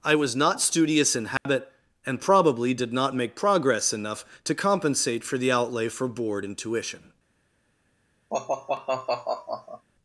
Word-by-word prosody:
I 150 - +5
was 145 -5 +1
not 145 +4 +3
studious 155 -4 +4
in 120 -3 -3
habit, 100 - -2 0.4
and 130 -2 -3
probably 150 -11 +4
did 125 -2 -4
not 130 +2 0
make 125 -2 -3
progress 190 -9 +3
enough 105 -1 -6 0.2
to 160 - 0
compensate 155 - +1
for 135 - -3
the 130 +1 +1
outlay 120 -2 0
for 125 +3 -4
board 110 -5 -5
and 100 0 -10
tuition. 115 0 -6
130 Hz, 130 wpm, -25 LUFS, 115-150 Hz, 0.4 s, I